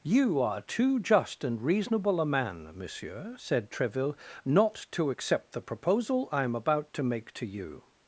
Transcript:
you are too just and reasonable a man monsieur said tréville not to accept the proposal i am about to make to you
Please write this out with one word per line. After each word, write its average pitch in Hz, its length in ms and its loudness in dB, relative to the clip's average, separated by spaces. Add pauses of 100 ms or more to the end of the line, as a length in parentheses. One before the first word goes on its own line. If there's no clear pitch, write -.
you 190 380 4
are 104 200 0
too 262 380 2
just - 440 2
and 117 180 -2
reasonable 190 580 2
a 160 60 2
man 95 500 -2
monsieur 135 640 -10
said 117 320 -2
tréville 131 480 -2 (260)
not 202 480 2
to 156 200 0
accept - 420 -2
the 135 100 -6
proposal 240 720 0
i 139 140 0
am 120 100 0
about 151 380 0
to 143 100 -2
make 120 300 -2
to - 120 -6
you 90 380 -8 (240)